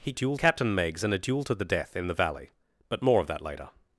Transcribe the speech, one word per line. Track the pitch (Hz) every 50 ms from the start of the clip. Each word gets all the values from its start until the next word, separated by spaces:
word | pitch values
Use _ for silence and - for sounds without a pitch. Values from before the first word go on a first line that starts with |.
| -
He | 147
duel | 131 - 127 127 143
Captain | - - 165 160 - 127 113 101
Meigs | 92 87 82 78 - 107
in | 107
a | 101
duel | 95 - - 131 143 139
to | - 120
the | 101 101
death | 82 95 85 73 - -
in | 90 90
the | 90 85
Valley, | - 90 80 73 65 67 - _ _ _ _ _ _ _
but | _ - -
more | 127 131 120 101
of | 82
that | 78 78 73
later. | 78 76 73 - 139 - _ _ _ _ _